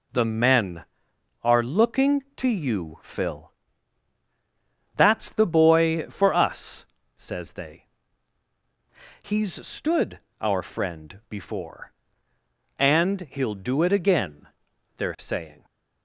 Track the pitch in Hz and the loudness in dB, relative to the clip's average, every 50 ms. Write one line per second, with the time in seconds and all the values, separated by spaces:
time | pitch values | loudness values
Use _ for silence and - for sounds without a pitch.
0 | _ _ - 123 117 113 110 110 120 131 131 123 104 92 87 82 - _ _ _ | _ _ -2 0 0 0 0 2 4 4 4 4 2 0 -6 -10 -14 _ _ _
1 | _ _ _ _ _ _ _ _ - 120 120 120 117 120 147 196 226 226 - 262 | _ _ _ _ _ _ _ _ 2 2 4 4 2 0 2 2 2 2 2 0
2 | 269 277 285 277 - _ _ - - 254 233 180 151 131 113 95 82 78 78 - | 2 2 2 0 -4 _ _ -4 -2 -2 0 0 0 0 0 -2 -2 -6 -10 -16
3 | - - - - 92 87 76 - 78 - _ _ _ _ _ _ _ _ _ _ | -20 -10 -4 -2 -2 -2 -2 -6 -14 -20 _ _ _ _ _ _ _ _ _ _
4 | _ _ _ _ _ _ _ _ _ _ _ _ _ _ _ _ _ _ _ - | _ _ _ _ _ _ _ _ _ _ _ _ _ _ _ _ _ _ _ 2
5 | 156 202 220 - - - - - 220 175 156 160 160 160 160 165 165 165 160 165 | 4 4 4 0 -6 -8 0 0 0 2 4 6 6 6 6 6 4 2 0 -4
6 | - - - - 202 190 147 175 143 87 - - - - - - - _ _ _ | -6 -10 -2 2 2 2 4 2 2 0 0 -8 -12 -14 -16 -16 -18 _ _ _
7 | _ _ _ - - - 101 90 87 85 - - 85 78 78 80 _ _ _ _ | _ _ _ -20 -10 -8 -8 -8 -8 -10 -10 -12 -12 -12 -16 -20 _ _ _ _
8 | _ _ _ _ _ _ _ _ _ _ _ _ _ _ _ _ _ _ _ - | _ _ _ _ _ _ _ _ _ _ _ _ _ _ _ _ _ _ _ -20
9 | - - - _ _ - 202 214 214 190 - - 117 - - - - 302 339 330 | -20 -20 -20 _ _ -2 -2 -2 -2 -2 -6 -10 -10 -12 -12 -4 -2 0 0 0
10 | 151 107 85 - _ _ _ _ - 107 98 92 85 - - 117 104 90 85 80 | 0 -2 -4 -18 _ _ _ _ 0 0 0 0 -2 -4 -4 -4 -2 -2 -4 -8
11 | 78 76 - 101 _ _ 110 101 - - 113 98 85 80 - - - - _ _ | -12 -16 -18 -20 _ _ -10 -10 -8 -6 -6 -6 -6 -8 -12 -16 -20 -20 _ _
12 | _ _ _ _ _ _ _ _ _ _ _ _ _ _ _ - 139 139 147 160 | _ _ _ _ _ _ _ _ _ _ _ _ _ _ _ 0 2 4 4 4
13 | 175 190 202 180 175 135 - 139 135 110 107 98 95 123 127 143 170 180 196 202 | 2 0 -2 -4 -8 -10 -4 -4 -2 -2 -2 -4 -4 -2 0 0 2 2 0 0
14 | 160 196 185 135 98 80 73 73 - - _ _ _ _ _ _ _ _ _ - | 2 2 2 2 0 -4 -8 -16 -20 -20 _ _ _ _ _ _ _ _ _ -4
15 | 107 90 82 - - - 113 92 82 78 73 - _ _ _ _ _ _ _ _ | -4 -4 -4 -6 -6 -6 -4 -6 -6 -10 -18 -20 _ _ _ _ _ _ _ _